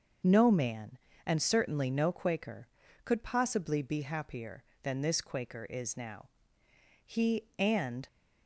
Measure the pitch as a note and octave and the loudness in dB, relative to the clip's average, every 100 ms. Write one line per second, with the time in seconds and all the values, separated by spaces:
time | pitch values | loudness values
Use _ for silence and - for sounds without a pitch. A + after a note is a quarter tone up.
0 | _ _ F#3 G3+ A#3+ F#3+ B2 A2 G#2+ - | _ _ 6 8 8 6 2 -4 -10 -16
1 | _ - - D#3+ - A3+ - D3 C3 C3+ | _ -10 -2 0 2 2 2 -2 0 2
2 | D#3+ F3+ F3+ E3 - G#2+ A#2 _ - - | 0 0 -2 -2 -6 -14 -18 _ -20 -20
3 | - A3+ - B3 B3 G#3+ D3+ D3+ C3 D3+ | -2 -2 0 0 0 -2 0 -2 0 -4
4 | C3+ D#3+ D3 B2 A2+ F#2 _ _ C#3 C3+ | -2 -6 -6 -10 -10 -12 _ _ -4 -2
5 | D3+ E3 - C#3 B2 A#2+ A2+ B2+ A#2+ - | 0 -2 -4 -8 -6 -10 -8 -6 -6 -8
6 | A#2 G2+ - _ _ _ _ _ _ _ | -10 -12 -18 _ _ _ _ _ _ _
7 | _ A3+ A3+ A3+ - - G3 A3 C3 A#2+ | _ 0 0 0 -4 0 2 2 0 -4
8 | - _ _ _ | -10 _ _ _